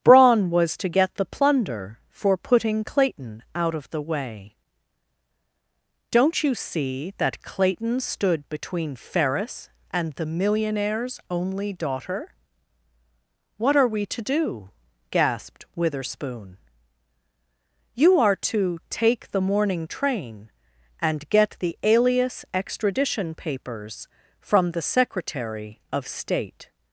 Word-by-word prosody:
Braun 245 -7 +10
was 170 -1 +2
to 185 - -2
get 190 +1 +2
the 195 - -1
plunder 165 - 0
for 195 -2 +1
putting 220 +1 +2
Clayton 135 - -1
out 170 -1 0
of 150 -3 -8
the 155 - -3
way. 120 -10 -6 1.5
Don't 285 +8 +4
you 280 -4 +2
see 145 - -4
that - - -1
Clayton 225 +6 0
stood 175 - -1
between 155 -1 -5
Ferris 160 - -2 0.2
and 165 -3 -2
the 165 - -5
millionaire's 210 +7 -1
only 190 +3 -3
daughter!" 155 -8 -5 1.2
"What 260 +7 +2
are 275 -3 +7
we 210 -3 -3
to 230 - -5
do?" 210 - -2 0.4
gasped - - 0
Witherspoon. 135 - -4 1.4
"You 350 +8 +6
are 210 -5 +5
to 185 -6 -1
take 230 0 +1
the 195 - 0
morning 190 -3 0
train 130 - -4 0.5
and 155 -1 -1
get 210 0 +4
the 175 -2 -3
alias 250 +3 +3
extradition 200 -1 -1
papers 120 -9 -8 0.3
from 185 -4 +3
the 170 0 -3
Secretary 120 - -2
of - - -3
State. - - -5
185 Hz, 115 wpm, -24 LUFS, 150-220 Hz, 1.5 s, Braun